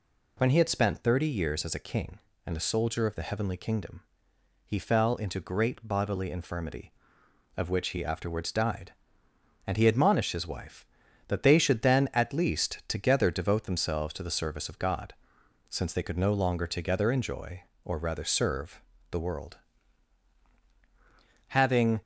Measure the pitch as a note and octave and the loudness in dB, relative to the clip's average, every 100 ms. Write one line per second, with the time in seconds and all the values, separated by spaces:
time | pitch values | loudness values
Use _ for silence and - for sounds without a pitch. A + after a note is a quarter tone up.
0 | _ _ _ - C3 D3+ E3 - A2 D#2 | _ _ _ 0 4 4 4 4 2 2
1 | A#2+ C3 D#3 A#2+ D#2 D2+ E2 D2+ - A2 | 2 2 2 0 0 -2 -4 -6 -4 -4
2 | D#2 - _ _ - D#2+ - A2 A#2 A#2 | -4 -12 _ _ -6 -4 -2 0 0 0
3 | A2 - - G#2 G2+ F#2 - A2 - F2 | -2 -2 -6 -2 -2 -4 -2 -4 -4 -14
4 | _ _ _ _ _ _ _ G2+ - A2+ | _ _ _ _ _ _ _ -4 2 4
5 | A2+ A#2+ G2+ G2 - F#2 A2+ - A2 G2+ | 4 0 -4 -6 -4 0 0 -2 -4 -2
6 | G2+ F#2+ F#2 F2 - F2 D#2+ B1 - _ | 0 -2 -2 -6 -6 -6 -6 -8 -14 _
7 | _ _ _ _ _ - F2 F#2 - F2 | _ _ _ _ _ -8 -2 -2 -2 -4
8 | D2+ D#2+ F2 E2 - G#2+ A2+ - F2+ _ | -4 -4 -4 -4 -2 0 0 -2 -12 _
9 | _ _ _ _ _ _ - A2 A2+ A2 | _ _ _ _ _ _ -4 4 4 6
10 | E3 F3+ - F2 E2 B1+ - - _ _ | 4 4 0 -4 -6 -8 -12 -20 _ _
11 | _ _ - G2+ C#3+ D#3+ - A#2 C3 C3 | _ _ -4 2 6 6 4 2 4 4
12 | C#3 A#2+ A#2+ C#3+ C3+ D#2+ - - - G2+ | 2 0 -2 -2 -2 -2 -4 -6 -8 -2
13 | B2+ C3 F#2 F#2+ F2+ G#2+ - F2 - D#2 | 2 4 2 2 0 0 0 -4 -2 -2
14 | D2+ - F2 - D#2 D2+ - - F#2 F2 | -4 -6 -6 -4 -4 -4 -10 -4 -2 -2
15 | - - _ _ _ _ _ - F2+ - | -6 -18 _ _ _ _ _ -4 -2 -2
16 | F2 E2+ G2 G#2 F#2 F2 E2+ - E2+ F#2 | -2 0 0 2 0 0 -2 -4 -2 0
17 | G#2+ C3+ - C#2 - F2+ _ _ - E2 | 2 0 -2 -6 -10 -14 _ _ -6 -4
18 | E2 D#2+ D#2+ - A2+ C2+ D2 - _ _ | -2 -4 -2 0 0 -2 -6 -16 _ _
19 | _ F2 E2+ D2+ D2 - _ _ _ _ | _ -4 -4 -6 -10 -18 _ _ _ _
20 | _ _ _ _ _ _ _ _ _ _ | _ _ _ _ _ _ _ _ _ _
21 | _ _ _ _ _ C3 C3 B2 A#2 A2 | _ _ _ _ _ 2 4 6 4 2